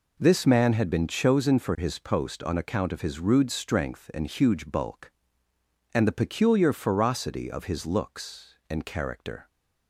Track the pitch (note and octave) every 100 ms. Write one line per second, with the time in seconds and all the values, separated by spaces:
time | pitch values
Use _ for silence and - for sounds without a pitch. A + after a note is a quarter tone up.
0 | _ _ C#3+ F#3 C3+ A#2+ A#2+ A2+ G2 E2
1 | E2 - C3 C#3 C3+ C3 - F2 E2+ -
2 | - F#2+ C2 - - F2 - A2 F#2 E2+
3 | F2 C#2+ F2 C3 B2+ - - G#2+ C#2 -
4 | - - D2+ - C3+ F2+ D2 D#2 A1+ -
5 | - _ _ _ _ _ _ _ _ A#2
6 | G#2 - A2+ - A3+ A3 E3 A#2+ - G2
7 | A2+ B2+ - C2+ B1 - - D#2 E2 F#2+
8 | C#2 - - - - _ _ D#2 - F2+
9 | C2+ A#1 - A1+ _ _ _ _